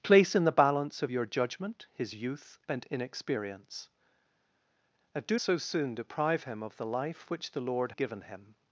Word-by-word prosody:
Place 195 -1 +9
in 190 -5 +6
the 160 - +7
balance 145 0 +4
of 145 - 0
your 125 -1 0
judgment 140 - -3
his 115 -4 -5
youth 125 +7 -7
and 140 -5 -3
inexperience, 105 -7 -5 1.3
and - - -4
do 225 +2 +3
so 185 -6 +3
soon 140 -6 -1
deprive 150 +6 0
him 110 -3 -8
of 110 - -10
the - - -5
life 130 +8 -4
which 170 -1 -5
the 145 - -4
Lord 125 0 -1
given 115 -7 -4
him." 100 +2 -17
130 Hz, 170 wpm, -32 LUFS, 115-160 Hz, 1.3 s, Place